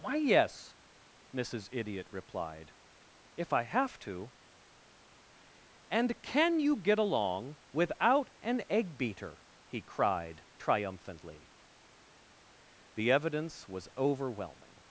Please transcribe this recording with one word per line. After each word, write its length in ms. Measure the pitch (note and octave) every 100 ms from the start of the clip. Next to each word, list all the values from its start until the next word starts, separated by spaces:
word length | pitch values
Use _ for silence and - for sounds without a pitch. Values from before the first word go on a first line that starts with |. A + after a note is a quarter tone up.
"Why, 140 | G#3
yes," 580 | D4 D4 F3 G#2 - - - - - - - -
Missus 380 | C3 A#2+ A#2 G2
Idiot 360 | B2 G#2+ F#2+ F2+
replied, 640 | F#2+ - G2 D#2+ D#2 D#2+ - - - - - - -
"if 160 | E3+
I 80 | C3
have 360 | A#2 F#3 C4+ -
to." 320 | - F2+ A2+ - - - - - - - - - - - - - - - -
"And 360 | G3+ A#3+ -
can 360 | - C4+ E4+ E4
you 160 | D4
get 220 | C4 F3 G#3
along 600 | G#3 B2+ G2+ F#2 B2+ D3+ -
without 600 | D3 E3+ - G3+ C#4 C4 -
an 220 | A3 B3 -
egg 300 | G#3 F#3 C3+
beater?" 480 | A#2+ G2 F2 D#2 - -
he 200 | - A#2+
cried, 600 | - - A2 F#2 E2 E2 - -
triumphantly. 920 | - A2 G2 F#2+ - E2+ E2+ D2+ - - - - - - - - - - - - - - -
The 160 | - A2
evidence 560 | C#3 D#3+ D3+ D#3+ - -
was 200 | F#2+ -
overwhelming 840 | - C#3 C3+ C3 G#2 E2+ - - - -